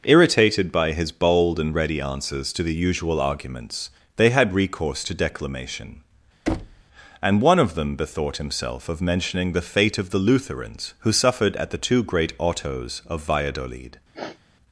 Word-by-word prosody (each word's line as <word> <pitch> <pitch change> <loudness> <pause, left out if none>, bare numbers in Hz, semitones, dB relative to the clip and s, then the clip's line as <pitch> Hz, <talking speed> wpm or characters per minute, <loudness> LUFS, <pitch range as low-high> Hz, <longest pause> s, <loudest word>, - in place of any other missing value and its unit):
Irritated 110 - +6
by 80 0 +1
his 80 -1 -3
bold 85 0 +3
and 80 +1 -2
ready 80 -2 -1
answers 70 0 -4
to 90 - -2
the 80 -1 -2
usual 85 -2 -1
arguments, 65 -3 -5 0.2
they 115 +2 +6
had 125 -6 +5
recourse 95 0 -2
to - - -5
declamation. 70 -2 -6 1.2
And 100 +2 +3
one 170 +3 +7
of 85 - +2
them 70 -3 -3
bethought 75 +1 -4
himself 70 -2 -6
of 85 +1 -6
mentioning 90 0 -1
the 90 - 0
fate 100 +4 +2
of 95 -3 -4
the 100 - 0
Lutherans 130 +6 -1
who 110 - +1
suffered 125 -2 +3
at - - -4
the - - -6
two 125 -1 +2
great 80 -4 -1
Autos 70 -8 -4
of 85 -2 -6
Valladolid. 65 -5 -4
85 Hz, 155 wpm, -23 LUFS, 70-100 Hz, 1.2 s, one